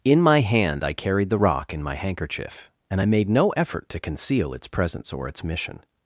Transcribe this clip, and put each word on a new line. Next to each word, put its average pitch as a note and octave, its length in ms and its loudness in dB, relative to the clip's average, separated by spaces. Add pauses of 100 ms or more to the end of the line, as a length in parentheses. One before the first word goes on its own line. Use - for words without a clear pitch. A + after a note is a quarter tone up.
In C#3+ 160 6
my D3+ 220 6
hand F#2+ 420 2
I C#2+ 100 -4
carried G2 360 -2
the G#2+ 80 0
rock E2 400 0
in D2+ 80 -6
my C#2+ 140 -6
handkerchief, - 720 -8 (180)
and F#2+ 140 0
I G#2 60 2
made G#2+ 240 4
no D3+ 200 4
effort - 380 -4
to - 100 -8
conceal D#2+ 540 -2
its - 160 -10
presence - 420 -4
or C2+ 160 -8
its - 160 -10
mission. - 440 -8 (180)